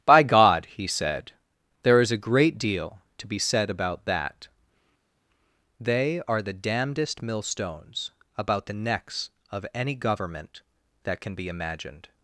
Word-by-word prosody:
"By 155 - +11
God!" 110 -5 +7
he - - -9
said, - - -2 0.5
"there 120 -1 +8
is 120 -1 +2
a 115 - +1
great 135 +10 +3
deal 105 -2 -3 0.2
to - - -12
be 105 - -5
said 105 0 +2
about 90 -3 -4
that. - - -3 1.3
They 135 +8 0
are 110 -2 0
the 100 -1 -6
damnedest 125 +10 -2
millstones 110 -2 -5 0.3
about 100 - -2
the 105 - -7
necks 110 -1 -4 0.2
of 100 0 -7
any 125 +4 -3
Government 100 -10 -5 0.4
that - - -4
can 95 - -9
be 90 0 -7
imagined. 80 -2 -9
110 Hz, 140 wpm, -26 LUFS, 100-125 Hz, 1.3 s, By